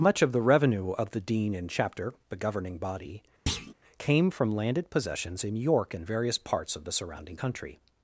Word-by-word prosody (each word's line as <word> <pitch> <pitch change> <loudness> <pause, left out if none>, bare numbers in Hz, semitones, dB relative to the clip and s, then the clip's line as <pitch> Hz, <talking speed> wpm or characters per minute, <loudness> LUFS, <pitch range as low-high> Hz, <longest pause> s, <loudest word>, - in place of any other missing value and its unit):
Much 195 0 +6
of 150 - +5
the 125 -1 +2
revenue 120 -8 +5
of 110 -3 -3
the 115 - -4
Dean 105 +1 0
and 90 -2 -6
Chapter, - - -2
the - - -7
Governing 95 -5 -4
Body, 95 +2 -8 0.8
came 155 +6 +5
from 120 - 0
landed 120 +12 -1
possessions 95 - -1
in 105 +1 -4
York 145 +8 +2
and 85 -4 -8
various 115 +1 +1
parts - - -1
of - - -13
the - - -9
surrounding 75 +3 -2
country. 125 +9 -6
110 Hz, 185 wpm, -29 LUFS, 95-130 Hz, 0.8 s, Much